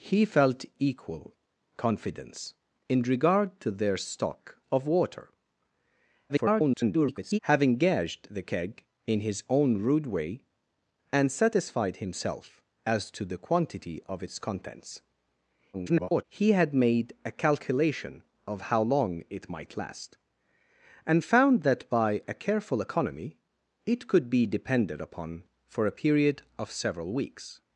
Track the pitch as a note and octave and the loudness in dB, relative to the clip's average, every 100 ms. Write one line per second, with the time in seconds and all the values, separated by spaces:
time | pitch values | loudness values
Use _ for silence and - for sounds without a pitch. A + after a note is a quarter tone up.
0 | - G3+ G#3+ D3+ C3+ B2+ - _ C#3+ C3 | 2 2 4 6 4 2 -10 _ -2 -2
1 | - D#2+ - _ _ _ _ - A#2 G#2 | -10 -12 -12 _ _ _ _ -2 0 0
2 | G2+ D2+ C2 - - _ _ _ _ C3 | -4 -8 -14 -14 -16 _ _ _ _ 0
3 | A#2+ B2+ D#3 G3 G3+ _ A#2 G2 G#2 F#2 | 2 2 4 4 0 _ -6 0 0 0
4 | - - F#2 - - - _ C3+ C#3+ F3 | -6 -4 -4 -4 -20 -20 _ -2 2 2
5 | C#3+ - - _ _ _ _ _ _ _ | 0 -4 -18 _ _ _ _ _ _ _
6 | _ _ _ C#3 G#3 G#3+ D3+ A#2+ A#2 D#3+ | _ _ _ 0 2 4 2 2 2 2
7 | C#3 - - G#3 - D3 C#3 A#2+ F3 C#3+ | 0 -2 -4 -2 2 4 4 4 2 2
8 | E2+ - - G#2 F2 F2 F2 - _ _ | -2 -6 -10 -10 -4 -4 -4 -10 _ _
9 | - A2 G#2+ G2+ - C3+ C#3+ G#2 A2 D#3 | -2 -2 0 -6 0 2 4 2 2 0
10 | C#3+ F#2 D#2 B2 _ _ _ _ _ _ | 0 -4 -4 -8 _ _ _ _ _ _
11 | _ C#3 C#3 - A3+ G#3 - B2 G2+ - | _ 0 0 2 2 2 -2 -4 -4 -4
12 | F#2+ - G#2 C#2 - _ _ _ - A2+ | -8 -6 -6 -8 -14 _ _ _ -2 -2
13 | - - F#2 F2+ - F3 E3 - F2 D#2+ | -4 -10 -8 -8 -2 0 0 -6 -10 -12
14 | - F#2 F2+ - - G2 - A1+ - - | -10 -10 -10 -8 -6 -6 -8 -14 -18 -20
15 | _ _ _ _ _ _ _ F#2+ F2+ E3 | _ _ _ _ _ _ _ -10 0 0
16 | F3 F3 - - G#3 G3 D#3 C#3 A#2+ A#2 | 2 -2 -4 0 2 4 2 4 4 2
17 | A#2+ - A2+ - D#3 D3 - C3 D#3+ - | 0 -8 -12 -2 0 0 0 0 0 -2
18 | - C2+ _ _ - G#2 - A#2 A2 C#3+ | -12 -16 _ _ -10 -10 -2 0 2 2
19 | G#2+ E2+ - G2 - E2 D2 - F#2+ - | 0 -4 -8 -14 -10 -12 -10 -10 -10 -12
20 | - _ _ _ _ _ _ _ - - | -18 _ _ _ _ _ _ _ -20 -12
21 | - E3 - A#3 C#4 A#3+ C#3 B2 - A#2+ | 0 0 4 4 6 4 4 0 0 0
22 | A2 G#2 - - - G#3+ - A#2 F#2+ E3+ | 2 0 -6 -6 -2 -2 -2 -4 -2 -2
23 | A2+ C#2 A#2 - _ _ _ _ - A#3+ | -2 -4 -12 -14 _ _ _ _ -4 -4
24 | - F#3 A#2+ B2 A2+ G2+ - B2+ F#2 D#2 | 2 0 4 2 2 0 0 0 0 -4
25 | D#2+ - E2 E2+ - _ _ - G#2+ - | -10 -10 -10 -10 -16 _ _ -2 -2 0
26 | D3+ D3 D3 C#3 _ - G#2+ - A2+ E2+ | 2 4 4 0 _ -10 -8 -4 -4 -4
27 | E2+ B2+ A2 - - - _ | -6 -4 -6 -10 -20 -20 _